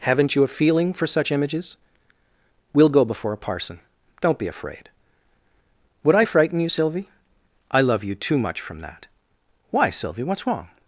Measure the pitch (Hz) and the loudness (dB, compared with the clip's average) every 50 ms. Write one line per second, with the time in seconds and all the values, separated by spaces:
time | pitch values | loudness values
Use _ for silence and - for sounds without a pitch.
0 | - 127 127 139 143 139 - 139 139 127 - - 151 156 165 165 175 180 180 - | 2 2 2 2 2 2 4 2 2 2 2 0 2 2 2 2 0 -2 -2 -4
1 | 170 151 - 160 143 - 147 139 147 143 156 160 180 - - _ _ _ _ _ | -4 -2 0 -2 0 0 0 0 -2 -2 -4 -6 -6 -8 -14 _ _ _ _ _
2 | _ _ _ _ _ _ _ _ _ _ _ _ _ _ - 143 156 156 139 143 | _ _ _ _ _ _ _ _ _ _ _ _ _ _ 4 4 4 6 6 4
3 | 123 110 107 - - 107 107 - - - 92 85 - - 92 85 _ _ _ _ | 2 2 -2 -4 -4 -6 -6 -6 -6 -6 -6 -4 -6 -10 -10 -14 _ _ _ _
4 | _ _ _ _ - 170 151 - 110 85 - - - 76 71 - - - _ _ | _ _ _ _ 0 0 0 0 -4 -6 -6 -8 -12 -12 -12 -14 -20 -20 _ _
5 | _ _ _ _ _ _ _ _ _ _ _ _ _ _ _ _ _ _ _ _ | _ _ _ _ _ _ _ _ _ _ _ _ _ _ _ _ _ _ _ _
6 | - 147 170 208 226 - - 165 156 165 180 170 170 165 - - 160 156 160 180 | 2 4 4 4 2 4 4 4 4 4 2 -2 0 0 0 0 0 0 -2 -4
7 | 202 _ _ _ _ _ _ _ _ _ _ _ _ _ - 131 135 127 117 104 | -10 _ _ _ _ _ _ _ _ _ _ _ _ _ 0 2 2 2 0 0
8 | 104 98 98 92 - - 156 139 110 90 82 - - - 82 80 80 76 80 - | -2 -6 -6 -6 -2 -2 0 0 0 -2 -6 -8 -10 -12 -12 -12 -14 -16 -16 -20
9 | - _ _ _ _ _ _ _ _ _ _ _ _ _ - 269 285 107 - - | -20 _ _ _ _ _ _ _ _ _ _ _ _ _ 0 0 0 0 -2 -4
10 | - 82 85 110 127 165 196 - - 254 202 107 90 - _ _ _ | -6 -6 -6 -6 -6 -6 -6 -4 -4 -6 -6 -6 -8 -16 _ _ _